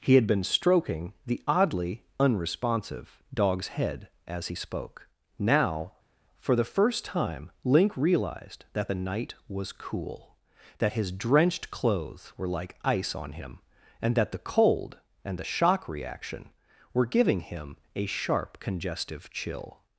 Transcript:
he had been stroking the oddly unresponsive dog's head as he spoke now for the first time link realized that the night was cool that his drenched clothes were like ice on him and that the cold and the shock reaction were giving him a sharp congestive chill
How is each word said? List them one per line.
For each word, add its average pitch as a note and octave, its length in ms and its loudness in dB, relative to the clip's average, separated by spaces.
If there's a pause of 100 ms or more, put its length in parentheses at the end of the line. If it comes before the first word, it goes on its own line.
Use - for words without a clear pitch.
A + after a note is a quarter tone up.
he C3 120 6
had B2 100 8
been G2+ 180 2
stroking F#2 680 0 (140)
the A#2+ 180 -4
oddly C3 600 0 (160)
unresponsive A2+ 1000 0 (120)
dog's F#2+ 360 2
head D#2+ 380 -4 (220)
as F2 180 -6
he F2+ 100 -8
spoke - 540 -8 (300)
now G2+ 540 2 (440)
for - 180 2
the A2+ 160 0
first A#3 320 2
time F2+ 480 -4 (140)
link E3 320 6
realized C3 760 -2
that G#2 160 -2
the G2 80 -2
night F#2+ 400 -4 (140)
was G2 240 -6
cool - 640 -8 (400)
that G#2+ 160 2
his G2+ 180 0
drenched C#3 600 2
clothes - 680 -2
were F#2 120 -4
like F2+ 360 -6
ice A2+ 320 -2
on D2+ 160 -8
him D2+ 280 -12 (420)
and A#2 120 2
that A2 180 2
the G2+ 60 -6
cold - 600 2 (260)
and F#2 140 -4
the E2+ 60 -8
shock F3+ 440 0
reaction B1+ 640 -10 (420)
were B2 140 2
giving F#3 340 4
him D2+ 380 -10 (180)
a G2+ 80 -2
sharp - 560 -4
congestive E2+ 680 -6
chill C2 500 -8 (200)